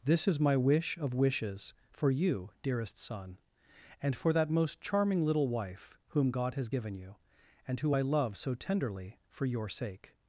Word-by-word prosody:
This 160 +6 +4
is 175 -7 +3
my 145 -2 +5
wish 145 +7 +3
of 140 -6 -3
wishes 110 -7 0 0.2
for 150 -3 +1
you, 135 - +1
dearest 120 -6 -3
son, 95 -5 -5 0.6
and 140 -2 0
for 160 +6 +2
that 160 -1 +3
most 160 0 +1
charming 200 -4 +2
little 155 -2 +3
wife 105 -6 -5
whom 140 -4 +3
God 125 0 -2
has 130 -5 -3
given 110 -5 -4
you 95 +1 -13 0.5
and 130 -1 -3
who 150 -1 +2
I 135 -1 +3
love 135 -7 +1
so 130 -2 -2
tenderly 115 - -3
for 140 - -4
your 120 -5 -2
sake. 100 -1 -6
130 Hz, 180 wpm, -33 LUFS, 110-150 Hz, 0.6 s, my